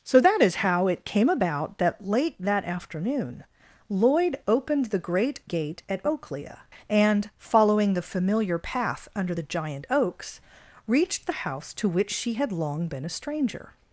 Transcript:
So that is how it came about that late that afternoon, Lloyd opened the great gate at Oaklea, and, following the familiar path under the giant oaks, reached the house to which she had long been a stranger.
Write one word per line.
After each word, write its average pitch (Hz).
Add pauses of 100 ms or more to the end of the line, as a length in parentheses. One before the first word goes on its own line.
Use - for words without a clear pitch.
So -
that 381
is 190
how 180
it 180
came 214
about 175
that 175
late 254
that 202
afternoon, 175 (460)
Lloyd 269 (100)
opened 233
the 202
great 185
gate 160
at 190
Oaklea, - (320)
and, 208
following 208
the 175
familiar 190
path 202
under 180
the 170
giant 151
oaks, 247 (480)
reached 285
the -
house 143
to -
which 185
she -
had 233
long 160
been 139
a 170
stranger. - (180)